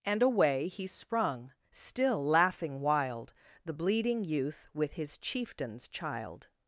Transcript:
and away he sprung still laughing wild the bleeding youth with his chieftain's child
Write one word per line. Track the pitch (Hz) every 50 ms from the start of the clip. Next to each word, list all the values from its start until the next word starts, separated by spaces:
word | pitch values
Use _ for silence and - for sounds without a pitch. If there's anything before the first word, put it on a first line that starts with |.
| _
and | 196 208 214 247
away | 262 240 208 165 147 135 135 147
he | 185 - - 185
sprung | 190 - - - _ 226 233 208 156 131 120 120 131 _ _ _ _
still | - - - - - 247 262 269 226 151 139
laughing | 147 156 165 175 185 185 - 170 151 135 135
wild | 139 147 151 147 139 127 120 117 120 - _ _ - - - - _
the | 170
bleeding | 147 151 165 185 214 226 214 240 233 233 202
youth | 160 156 147 131 147 151 - - - _
with | 151 151 143 -
his | - 156 143 -
chieftain's | - - - - 254 240 - - - 139 117 104 123 - -
child | - - 185 151 131 117 110 90 82 131 - _ _ _ _